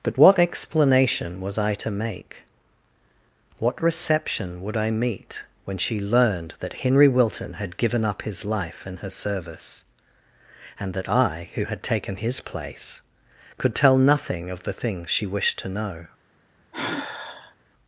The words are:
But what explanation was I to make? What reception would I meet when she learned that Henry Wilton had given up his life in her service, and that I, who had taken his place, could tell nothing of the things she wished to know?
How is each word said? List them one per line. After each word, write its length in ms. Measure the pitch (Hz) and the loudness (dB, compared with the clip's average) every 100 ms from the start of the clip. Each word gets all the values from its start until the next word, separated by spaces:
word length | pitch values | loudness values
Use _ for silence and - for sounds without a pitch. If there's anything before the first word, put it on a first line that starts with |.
But 160 | - | -4
what 240 | 131 160 196 | 8 8 8
explanation 1000 | 175 - - 160 143 131 131 - 85 90 | 2 0 -2 2 4 6 4 0 -6 -6
was 160 | 95 104 | -4 0
I 160 | 104 | -2
to 160 | 104 113 | -2 -4
make? 520 | 101 113 92 - - _ _ _ _ _ _ _ _ _ _ _ _ | -4 -4 -6 -14 -20 _ _ _ _ _ _ _ _ _ _ _ _
What 220 | 117 - | -2 2
reception 800 | 165 - - 156 - - 90 87 | 0 2 2 0 0 -6 -6 -6
would 140 | 98 107 | -4 -2
I 140 | 110 | 0
meet 520 | 110 123 98 - - - _ | 0 0 -2 -10 -14 -14 _
when 140 | - 95 | -8 -4
she 200 | - 107 | -2 -2
learned 560 | 101 120 120 90 82 - | 2 4 4 2 -6 -8
that 260 | - - | -8 -2
Henry 240 | 127 135 143 | 2 6 6
Wilton 460 | 127 113 - - | 6 2 0 -10
had 240 | - 98 - | -6 -8 -2
given 260 | 117 117 | 0 2
up 180 | 110 101 | 0 -2
his 220 | 110 95 | -6 -6
life 420 | 101 107 85 - 98 | -2 -2 -4 -8 -10
in 120 | 92 | -8
her 100 | 98 | -6
service, 760 | - 104 98 82 80 - - _ _ _ _ _ _ _ - - - | -4 -2 -4 -6 -8 -6 -6 _ _ _ _ _ _ _ -20 -20 -8
and 140 | 98 | -4
that 160 | 92 - | -4 0
I, 420 | 113 113 80 85 | 2 2 0 -8
who 100 | - | -6
had 180 | 98 104 | -4 -6
taken 340 | - 110 - 98 | -2 -2 -2 -4
his 240 | 113 127 | -2 -4
place, 600 | - 82 71 - - - _ _ _ _ - - | -6 -8 -8 -10 -14 -14 _ _ _ _ -20 -2
could 180 | 123 | -2
tell 220 | - 139 131 | 4 6 8
nothing 540 | 135 147 - 87 87 | 6 4 0 -6 -6
of 140 | 90 | -6
the 80 | - | -8
things 380 | - 120 92 80 | -4 -4 -4 -4
she 160 | - 101 | -4 -2
wished 320 | 98 - - | -2 -2 -4
to 100 | 95 | -6
know? 380 | 98 107 82 85 _ _ _ _ _ _ - - - - - - - - _ _ _ | -4 -4 -6 -14 _ _ _ _ _ _ -8 -6 -6 -8 -12 -14 -18 -20 _ _ _